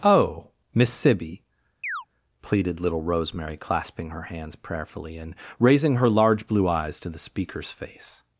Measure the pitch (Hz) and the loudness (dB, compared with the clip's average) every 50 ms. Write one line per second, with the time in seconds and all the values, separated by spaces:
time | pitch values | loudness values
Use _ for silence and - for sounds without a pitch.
0 | - 202 202 165 104 82 80 - - _ _ _ _ _ _ 117 123 - - - | 6 6 6 6 4 2 -2 -12 -16 _ _ _ _ _ _ 2 2 4 2 2
1 | - 147 117 87 85 80 90 - _ _ _ _ _ _ _ _ - - 831 - | 4 4 2 2 -2 -10 -12 -16 _ _ _ _ _ _ _ _ -10 -10 -10 -10
2 | 932 _ _ _ _ _ _ _ - - 107 101 90 90 82 85 87 87 82 80 | -10 _ _ _ _ _ _ _ -4 -2 0 0 0 -2 -4 -2 -2 -2 -2 -2
3 | 78 85 85 82 80 - - 87 78 78 78 76 - - 92 80 - - _ - | -2 -2 -2 -2 -2 -4 -6 -8 -8 -10 -10 -12 -4 -2 -2 -2 -2 -6 _ -12
4 | 85 80 82 82 78 - 87 82 78 78 - _ - - 98 80 73 - - - | -12 -10 -10 -12 -12 -10 -10 -10 -10 -12 -14 _ -10 -8 -8 -8 -8 -10 -12 -14
5 | 78 80 80 80 80 82 85 - - - - _ 117 123 139 143 147 151 131 120 | -12 -12 -12 -12 -12 -14 -14 -16 -18 -20 -2 _ 4 6 6 6 4 2 2 4
6 | 127 117 107 107 110 110 110 107 - - 107 104 95 90 85 80 78 78 76 - | 4 4 6 6 6 6 4 2 0 -2 0 2 2 2 0 0 -2 -4 -8 -8
7 | - 87 80 78 - - _ 101 92 - - 80 73 - - _ - - - - | -10 -10 -10 -8 -10 -8 _ -6 -6 -6 -8 -14 -14 -14 -14 _ -14 -16 -14 -20
8 | - - - - _ _ _ | -20 -20 -20 -20 _ _ _